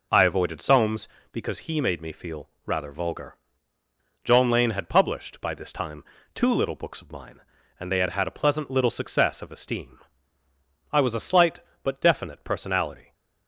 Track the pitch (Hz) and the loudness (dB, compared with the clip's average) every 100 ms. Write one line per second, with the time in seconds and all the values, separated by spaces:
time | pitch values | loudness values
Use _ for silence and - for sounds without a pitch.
0 | _ 107 92 92 87 80 - 131 110 107 | _ 4 6 4 0 -2 4 4 4 0
1 | - - _ 117 107 98 - 156 117 85 | -8 -20 _ -8 -6 -8 -4 -2 0 -2
2 | 80 - 87 78 73 _ - 82 73 71 | -6 -10 -8 -8 -10 _ -4 -4 -4 -4
3 | 85 78 69 - _ _ _ _ _ _ | -4 -4 -10 -16 _ _ _ _ _ _
4 | _ _ - 123 123 120 120 98 90 185 | _ _ 4 4 6 2 2 -2 2 2
5 | 147 73 - - 85 78 78 - 80 76 | 2 -4 -8 -8 -6 -6 -10 -8 -8 -8
6 | - - _ - 254 202 98 80 80 - | -16 -20 _ -2 0 2 0 -2 -8 -10
7 | 73 73 60 - _ _ _ _ 92 95 | -14 -16 -16 -20 _ _ _ _ -2 0
8 | 92 98 87 - 147 147 143 131 123 - | 0 -2 -4 0 0 0 -2 0 0 -2
9 | 127 - 95 - 80 78 - 107 69 - | -4 0 0 -2 -12 -12 -8 -8 -8 -20
10 | - _ _ _ _ _ _ _ _ 147 | -20 _ _ _ _ _ _ _ _ 0
11 | 131 110 - 185 170 - _ _ 135 135 | 2 -2 2 4 4 2 _ _ -6 2
12 | 170 - 85 71 - 101 95 92 80 69 | 2 2 -6 -10 -4 -4 0 0 0 -6
13 | - _ _ _ | -20 _ _ _